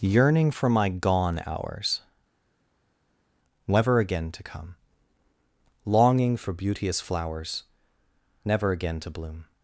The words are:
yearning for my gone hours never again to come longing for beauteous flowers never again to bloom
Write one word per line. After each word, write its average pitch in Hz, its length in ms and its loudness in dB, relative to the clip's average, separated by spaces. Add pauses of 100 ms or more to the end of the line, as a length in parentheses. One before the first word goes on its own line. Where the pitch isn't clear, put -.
yearning 139 460 4
for 143 180 -2
my 110 220 2
gone 90 560 0
hours - 560 -6 (1600)
never 113 340 4
again 87 320 -2
to - 100 -18
come 87 340 -14 (1080)
longing 120 500 4
for 101 180 -6
beauteous 95 460 -2
flowers 80 640 -6 (800)
never 104 300 0
again 82 260 -4
to 82 120 -10
bloom 80 340 -10 (200)